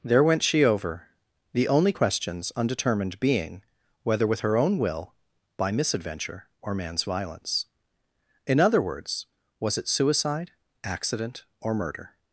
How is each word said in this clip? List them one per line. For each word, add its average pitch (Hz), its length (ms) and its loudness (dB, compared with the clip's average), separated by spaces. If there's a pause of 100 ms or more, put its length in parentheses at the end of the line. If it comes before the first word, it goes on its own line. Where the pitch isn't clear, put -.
There 120 200 6
went 160 180 4
she 151 240 4
over; 87 420 0 (460)
the 120 140 2
only 170 260 4
questions 87 640 -2
undetermined 113 640 0
being, 95 440 0 (400)
whether 110 240 2
with 107 140 0
her 107 160 2
own 170 220 2
will, 80 360 -4 (420)
by 95 140 0
misadventure, 92 800 -4 (120)
or 101 120 -6
man's 85 300 -4
violence. 92 640 -6 (800)
In 139 140 4
other 208 200 4
words, 78 460 -6 (320)
was 107 180 0
it - 120 -6
suicide, 147 640 -2 (320)
accident, 110 600 -6 (160)
or 110 140 -2
murder? - 400 -6 (180)